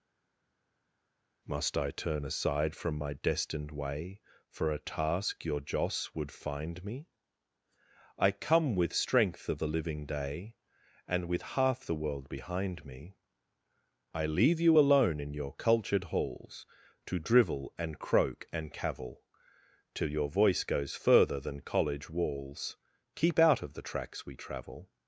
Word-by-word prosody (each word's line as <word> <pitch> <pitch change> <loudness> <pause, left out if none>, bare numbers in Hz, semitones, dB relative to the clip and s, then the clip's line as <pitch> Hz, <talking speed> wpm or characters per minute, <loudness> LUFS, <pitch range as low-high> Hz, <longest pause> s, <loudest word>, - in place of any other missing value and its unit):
Must - - -1
I - - 0
turn 75 -2 -3
aside 75 +2 0
from 75 -3 -3
my 75 -1 -3
destined 75 +2 -2
way 75 +7 -5 0.3
For 80 - -2
a 75 - -2
task 85 +6 -2
your 75 -3 -1
Joss 70 - -2
would 75 -2 -4
find 80 +4 -6
me? 130 - -7 1.1
I 95 - +5
come 145 - +2
with 85 -2 +1
strength 110 -9 +2
of - - -1
the 80 - -1
living 75 -1 -3
day, 75 +10 -5 0.5
And 90 -1 -1
with 90 0 -1
half 130 -1 0
the 85 - -1
world 70 -3 -4
behind 90 +3 -4
me; 70 +8 -13 1.0
I 80 -1 -1
leave 130 - +4
you 165 -2 +7
alone 140 - +6
in 70 0 -6
your 75 0 -5
cultured 105 0 +2
halls 85 - -4 0.4
To 90 - -2
drivel 85 - +4
and 80 -3 -5
croak - - +1
and 80 -2 -4
cavil: 65 - -5 0.7
Till 75 - -1
your 75 -1 0
voice 95 +4 +4
goes 70 -1 -2
further 70 - +6
than 70 +1 -6
college 70 +1 -1
walls, 70 -4 -3 0.4
Keep 165 0 +2
out 165 -2 +7
of 70 - -8
the - - -9
tracks - - -6
we - - -9
travel! - - -10
80 Hz, 145 wpm, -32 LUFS, 75-100 Hz, 1.1 s, you